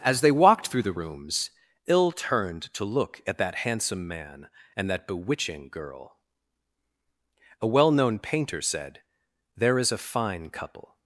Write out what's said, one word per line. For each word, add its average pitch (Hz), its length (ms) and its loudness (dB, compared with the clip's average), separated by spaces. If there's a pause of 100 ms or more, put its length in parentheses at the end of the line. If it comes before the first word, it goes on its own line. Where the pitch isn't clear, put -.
As 127 180 2
they 151 100 8
walked 190 360 6
through 127 140 0
the 95 180 -2
rooms, 78 540 -6 (360)
ill 175 260 4
turned 95 600 -4
to 104 120 -4
look 113 420 -2
at 101 120 -4
that 92 280 -2
handsome 104 400 -4
man 73 400 -12 (280)
and 98 160 -4
that 90 160 -4
bewitching 87 600 -6
girl. 67 480 -12 (1500)
A 113 40 0
well 139 240 6
known 127 280 4
painter 139 420 -4
said: 71 400 -6 (560)
"There 123 220 4
is 123 120 0
a 110 120 -6
fine 92 480 -4
couple." - 420 -14 (120)